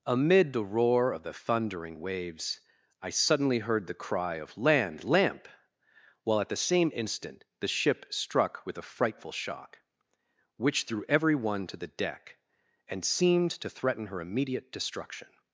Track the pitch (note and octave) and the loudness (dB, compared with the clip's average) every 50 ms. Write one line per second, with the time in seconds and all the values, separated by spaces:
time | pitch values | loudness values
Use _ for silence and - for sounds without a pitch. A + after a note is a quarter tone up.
0 | _ - B2 B2 C#3+ D#3+ F#3 F#3+ F3+ C#3+ B2+ A#2+ G#2 F#2+ G2+ A2+ A#2+ A#2+ B2 B2 | _ 2 2 4 4 6 6 6 6 4 0 -2 -2 0 2 4 4 6 6 4
1 | B2 C3 F#2 D#2+ E2 E2 D#2 - - - A#2 A2+ A2 G#2+ F#2 E2+ E2 E2 D#2+ D#2 | 4 2 -2 -4 -6 -8 -10 -6 -2 0 2 2 2 -2 -4 -6 -8 -10 -10 -8
2 | E2 F#2+ F#2+ F#2 F2+ F2 E2 D#2 - - - - _ _ _ _ _ _ _ _ | -6 -4 -4 -4 -4 -6 -8 -8 -8 -10 -10 -10 _ _ _ _ _ _ _ _
3 | F#2+ F#2 - - - - D#3+ C#3+ C#3 C3+ B2 A#2 G2+ A2 A2+ A2 F#2+ E2 F2+ - | -10 -4 -2 0 4 4 4 4 4 2 2 0 0 0 0 0 0 -4 -10 -10
4 | - - G#2+ F#2 F2 F2 E2 D#2+ D2+ - - G2 A2+ D3+ D#3 C3+ G#2+ F2 D#2 D2+ | -4 -2 0 0 0 -2 -4 -4 -8 -10 -8 0 2 4 4 4 2 0 -4 -8
5 | C#2 G#2 D3 F#3+ G3 B2 - - - - - _ _ _ _ _ _ _ _ - | 0 2 4 4 4 2 -2 -6 -16 -20 -20 _ _ _ _ _ _ _ _ -20
6 | - - _ _ _ A2 G#2+ G#2+ G2 - G#2 - - - F3+ F3+ E3+ D#3 - - | -20 -20 _ _ _ 0 2 2 2 -2 -2 -4 0 2 4 4 4 2 0 -2
7 | A2+ G#2+ - - - D2+ C2+ - - _ _ _ - G2 - - - D3 B2+ - | -4 -4 -6 -8 -8 -12 -12 -14 -20 _ _ _ -4 -4 -2 2 2 2 2 0
8 | - _ - - - - - C#3 G#2 F2+ - - - F#2+ E2+ F2 E2 - - - | -4 _ -6 -6 -6 0 2 2 2 2 -2 -8 -10 -10 -10 -10 -12 -14 -2 0
9 | B2 A2+ G#2 - - D#2+ - - - G#2 D#2 C2+ C2+ - - _ _ _ _ _ | 0 0 0 -6 -14 -10 -10 -8 -8 -8 -8 -10 -12 -18 -20 _ _ _ _ _
10 | _ _ _ _ _ _ _ _ _ _ _ - G#2+ D3 C#3+ - - - A2+ G#2 | _ _ _ _ _ _ _ _ _ _ _ -2 -2 0 0 0 -4 -4 -6 -6
11 | G2+ - C#3+ D3+ D#3 D#3+ D3+ C#3 A2 G#2+ G#2 G2 F#2+ F2 - F2+ F2 D#2+ _ - | 0 2 2 2 4 2 2 2 0 -2 -2 -2 -4 -6 -8 -10 -10 -10 _ -4
12 | G2+ E2+ C#2 - _ - - _ _ _ _ _ _ _ _ _ _ - G#2+ F#2+ | -4 -4 -4 -8 _ -20 -20 _ _ _ _ _ _ _ _ _ _ -8 -8 -6
13 | F2 - - - F3+ F3+ F3 F3 F3 E3+ - - - F#2+ - - - C3 A#2 A2 | -4 -4 0 2 4 4 6 4 4 0 -2 -6 -8 -10 -6 -2 -2 -2 -2 -2
14 | A2 G2 G2 F2+ E2+ F2 G2 B2 C#3 C3 B2+ A2+ - _ - G2+ - - - - | -6 -6 -6 -8 -6 -2 -2 -2 -2 -2 -4 -6 -6 _ -10 -8 -8 -6 -8 -10
15 | E2 _ - - - - _ _ _ _ | -10 _ -14 -16 -16 -20 _ _ _ _